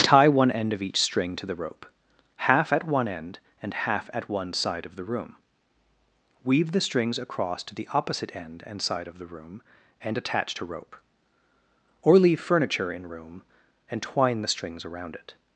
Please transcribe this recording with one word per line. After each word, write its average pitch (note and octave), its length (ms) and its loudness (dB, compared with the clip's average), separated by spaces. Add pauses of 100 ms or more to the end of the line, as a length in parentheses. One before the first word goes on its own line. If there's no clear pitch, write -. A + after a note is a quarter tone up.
Tie C#3+ 260 8
one C3 240 6
end A2 220 -2
of G2 80 -4
each G2 180 -2
string F2+ 380 0
to - 80 -10
the F#2 100 -4
rope, E2 300 -10 (520)
half D3 360 4
at D#3 100 0
one C#3 240 0
end E2+ 320 -10 (220)
and G2+ 120 -6
half - 400 -4
at A#2 140 -6
one F#2+ 240 -4
side F2 340 -4
of F2 120 -14
the F#2 80 -8
room; G#2+ 300 -6 (1080)
weave D3+ 280 4
the F#3 100 2
strings A#2 380 0
across F#2 440 -4
to - 120 -16
the A2 180 -8
opposite C#3 420 -2
end E2 300 -12
and G2+ 160 -10
side F2 260 -4
of E2+ 120 -16
the F2 80 -10
room E2+ 340 -14 (400)
and A2 160 -4
attach - 400 -2
to - 100 -6
rope. E2+ 300 -12 (1040)
Or E3+ 160 8
leave F3+ 240 6
furniture A#2 520 0
in F2+ 180 -10
room E2 340 -14 (480)
and A#2 120 -4
twine B2 400 0
the G#2 60 -4
strings E2+ 360 -6
around F2 300 -10
it. - 200 -18 (220)